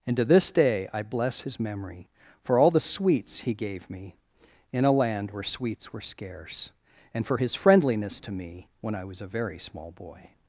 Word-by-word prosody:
And 120 0 -2
to 120 - +2
this 180 +8 +6
day 95 - +3
I 105 0 -4
bless 120 +3 -2
his 135 -3 -8
memory 100 -5 -8 0.4
for 125 - +2
all 165 - +8
the 160 - +4
sweets 190 +3 +1
he 120 - -2
gave 100 -4 -8
me, 95 0 -14 0.6
in 130 +1 +2
a 140 - +6
land 110 -7 0
where 100 -1 -9
sweets 110 +3 -5
were - - -10
scarce, - - -7 0.4
and - - -3
for - - 0
his 125 -2 0
friendliness 130 - +4
to 105 - -10
me 90 -1 -11
when 110 -1 -5
I 95 - -8
was 95 -1 -12
a 100 - -11
very 115 -1 -6
small - - -10
boy. - - -18
110 Hz, 200 wpm, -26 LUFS, 95-125 Hz, 0.6 s, all